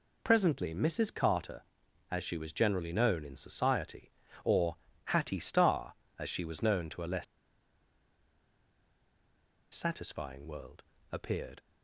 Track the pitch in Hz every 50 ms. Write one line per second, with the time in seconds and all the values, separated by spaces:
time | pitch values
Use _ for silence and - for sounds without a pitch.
0 | _ _ _ _ _ - 226 220 196 170 139 - 90 82 80 87 117 165 - -
1 | 226 214 - - - 110 92 87 - - 64 57 - _ _ _ _ _ _ _
2 | _ _ 90 90 87 - 87 80 78 - - - 113 104 98 92 85 82 85 101
3 | 120 117 92 80 73 71 67 - - - - - 131 135 131 98 76 - - -
4 | - _ _ _ _ _ - - - - 104 92 87 85 82 - _ - _ _
5 | _ - - 165 147 - - 87 - - - 180 180 147 80 64 58 - - _
6 | _ _ _ - 76 76 - - 87 80 80 73 110 110 104 90 85 80 - -
7 | 85 82 92 90 - _ _ _ _ _ _ _ _ _ _ _ _ _ _ _
8 | _ _ _ _ _ _ _ _ _ _ _ _ _ _ _ _ _ _ _ _
9 | _ _ _ _ _ _ _ _ _ _ _ _ _ _ - - - 170 165 -
10 | - - - - 73 67 67 67 73 80 76 71 65 65 65 - _ _ _ _
11 | _ _ - 87 - - 104 85 69 64 64 - _ _ _ _